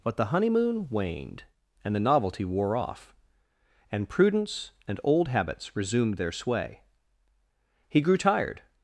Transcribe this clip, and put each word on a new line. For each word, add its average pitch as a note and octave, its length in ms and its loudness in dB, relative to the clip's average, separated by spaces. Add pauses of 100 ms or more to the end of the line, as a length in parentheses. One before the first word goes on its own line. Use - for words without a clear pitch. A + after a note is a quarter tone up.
But A#2 140 -4
the A2+ 80 2
honeymoon A3+ 640 0
waned, F2+ 540 -4 (400)
and G#2 120 -2
the G#2 40 2
novelty G#2+ 460 2
wore G2 300 0
off, - 400 -8 (760)
and G#2 180 -2
prudence G#3 640 0 (160)
and G2+ 160 -4
old D#3+ 260 2
habits G2+ 480 -2
resumed G#2+ 420 0
their F2 140 -2
sway. - 500 -4 (1040)
He D3+ 140 4
grew F3+ 160 4
tired - 440 0 (220)